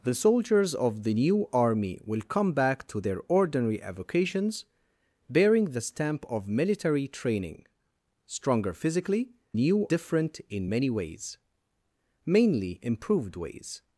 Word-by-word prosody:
The 125 -1 0
soldiers 215 - +4
of 115 -4 -1
the 110 -1 0
new 180 - +2
army 110 -6 +2
will 110 0 -3
come 200 - 0
back 135 -1 +1
to 105 - -6
their 95 -2 -3
ordinary 145 - +2
avocations 185 - -2 0.6
bearing 215 +2 +6
the 125 -10 -5
stamp 150 +6 -4
of 110 -4 -5
military 150 - 0
training, 105 - -5 0.6
stronger 110 -8 -1
physically, 180 - -1 0.2
new 180 - +2
different 165 -1 -1
in 95 -3 -5
many 125 +6 +1
ways 90 -9 -6 0.9
mainly 170 - +3
improved 115 - -2
ways. - - -10
135 Hz, 125 wpm, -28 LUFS, -, 0.9 s, bearing